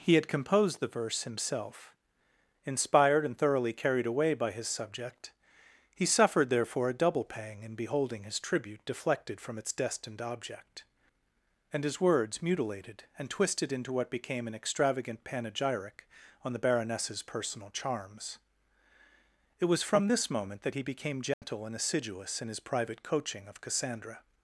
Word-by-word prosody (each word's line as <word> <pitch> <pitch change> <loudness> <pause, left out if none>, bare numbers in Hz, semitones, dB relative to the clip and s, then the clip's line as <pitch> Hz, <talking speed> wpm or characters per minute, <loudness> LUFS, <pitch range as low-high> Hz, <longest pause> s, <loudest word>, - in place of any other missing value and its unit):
He 170 - +7
had 155 -1 +5
composed 180 +4 +3
the - - -1
verse 115 -2 -2
himself, 115 -4 -5 0.7
inspired 140 +2 +6
and 145 -5 -3
thoroughly 135 -6 +3
carried 120 +1 +1
away 150 +7 +3
by 120 -6 -1
his 115 +2 -7
subject; 115 +2 -6 0.6
he 180 - 0
suffered, 180 - +7
therefore, 125 +1 +2
a 125 - -3
double 170 +2 +3
pang 110 -1 -11
in 110 0 -12
beholding 115 -1 -2
his 105 0 -3
tribute 105 +1 -3
deflected - - -2
from - - -9
its - - -2
destined 110 -1 -4
object, 120 0 -9 0.9
and 150 -1 -2
his 150 +2 -2
words 135 - +4
mutilated 115 - -2 0.2
and 140 -3 -7
twisted 185 -7 +1
into 130 -1 -4
what 125 -1 0
became 125 -1 -4
an 110 - -7
extravagant 125 -1 0
panegyric 125 +1 -4 0.3
on 130 - -4
the 120 - -5
Baroness's 115 -3 +1
personal 100 - -6
charms. 110 -2 -5 1.2
It - - +3
was 175 -2 +4
from 205 0 +4
this 235 -1 +3
moment 100 -1 -4
that - - -3
he 135 - -2
became 135 +1 -5
gentle 125 -5 -4
and 115 +1 -8
assiduous 110 - -2
in 120 - -7
his 110 -1 -6
private 115 -1 -3
coaching 115 -10 -3
of 100 - -17
Cassandra. 115 -4 -3
125 Hz, 155 wpm, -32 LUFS, 110-145 Hz, 1.2 s, He